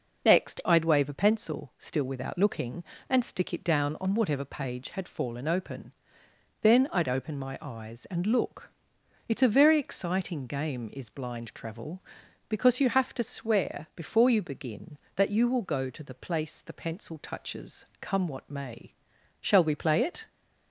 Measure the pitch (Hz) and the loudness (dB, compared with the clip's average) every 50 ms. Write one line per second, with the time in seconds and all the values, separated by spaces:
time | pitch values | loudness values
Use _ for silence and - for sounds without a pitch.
0 | _ _ _ _ _ 226 190 - - - - - - 170 170 165 160 165 156 147 | _ _ _ _ _ 6 6 6 6 0 -12 -6 2 4 4 4 6 4 4 4
1 | 139 139 139 - 190 214 226 220 - - - - - - _ _ - - - 156 | 4 0 -2 2 2 2 2 2 -2 -6 -6 -6 -8 -12 _ _ -14 -4 -2 -2
2 | 135 131 135 123 123 - - - 190 208 - - 131 120 123 - - - - - | -2 -2 -4 -4 -4 -6 0 0 0 0 0 -2 -6 -6 -6 -10 -12 -14 -20 -20
3 | - _ 262 254 233 - - - - - - - - - 160 147 143 143 151 - | -4 _ 0 0 0 0 -2 -4 -2 -2 -4 -2 0 0 2 2 2 0 -2 -2
4 | - 190 196 226 208 160 147 127 139 _ - - 139 131 123 127 127 - - 196 | -2 -2 0 0 0 0 0 -2 -4 _ -6 -6 -4 -4 -4 -6 -8 -8 -8 -8
5 | 180 - - - 139 120 117 120 131 151 170 190 185 - 131 - - 131 _ _ | -10 -8 -4 -4 -4 -4 -4 -4 -2 -2 -2 -2 -2 -6 -10 -10 -10 -14 _ _
6 | _ _ _ _ _ _ _ _ _ _ _ _ - 214 226 254 262 - - 190 | _ _ _ _ _ _ _ _ _ _ _ _ 4 6 6 6 4 2 0 0
7 | 160 143 127 135 - - 151 139 139 135 135 - - 143 117 113 110 110 117 - | 0 2 0 -2 -2 -4 -6 -6 -6 -6 -8 -8 -8 -10 -8 -8 -8 -10 -10 -12
8 | - - 190 170 175 208 233 247 - - _ - - - _ _ _ _ _ _ | -10 -4 -4 -2 0 2 2 2 0 0 _ -18 -20 -20 _ _ _ _ _ _
9 | _ _ _ _ _ - 226 - 262 233 208 269 285 311 320 302 - - - - | _ _ _ _ _ -4 2 2 4 4 6 6 8 8 6 4 2 -2 -4 -2
10 | - 170 180 190 180 - 180 147 131 117 143 139 151 160 131 123 117 107 - 139 | 0 0 0 -2 -2 -2 -6 -6 -6 -4 -4 -2 -2 -2 -2 -4 -6 -6 -6 -8
11 | 123 - _ 143 131 123 120 117 117 113 _ - - 113 107 117 - 143 175 185 | -10 -10 _ -6 -6 -6 -6 -6 -8 -10 _ -10 -10 -8 -8 -8 -8 -8 -8 -10
12 | _ - - - - - _ _ _ _ 220 - - 254 240 - 277 240 - 262 | _ -20 -20 -20 -20 -20 _ _ _ _ -6 2 4 2 4 4 0 2 4 2
13 | 254 - - - 226 - - - - 220 220 202 151 - - - 156 _ _ - | 0 0 -4 -6 -6 -4 -6 -6 -2 0 2 2 2 0 -6 -10 -10 _ _ -12
14 | 160 - - 220 240 262 240 214 180 - 135 - - 127 104 98 - 135 147 - | -12 0 4 4 6 6 4 2 0 -2 -8 -6 -6 -8 -8 -8 -10 -14 -16 -18
15 | _ _ _ - - - 202 214 240 240 254 254 190 - 160 131 131 131 - - | _ _ _ 0 0 2 4 2 2 2 2 -2 0 0 -2 -2 -2 -4 -6 -10
16 | 143 - - _ - - 175 160 156 156 - - - - - - - 165 165 - | -12 -12 -12 _ -6 -4 -2 -2 -2 -4 -6 -10 -10 -14 -16 -6 -6 -6 -6 -6
17 | - - 165 151 - - - - _ - - - 113 - - - - _ _ _ | -8 -10 -10 -10 -8 -8 -8 -8 _ -8 -8 -8 -10 -10 -12 -14 -14 _ _ _
18 | - - - 196 185 165 135 - _ _ 147 139 139 127 - - - - _ _ | -4 -2 0 0 0 -2 -4 -8 _ _ -8 -6 -6 -6 -10 -12 -14 -18 _ _
19 | _ _ _ _ _ _ _ _ - - - 190 160 151 147 - - 160 151 175 | _ _ _ _ _ _ _ _ 0 6 6 6 6 6 2 2 2 2 2 4
20 | 247 - - - - _ _ _ _ _ _ _ _ _ | 2 0 -4 -10 -16 _ _ _ _ _ _ _ _ _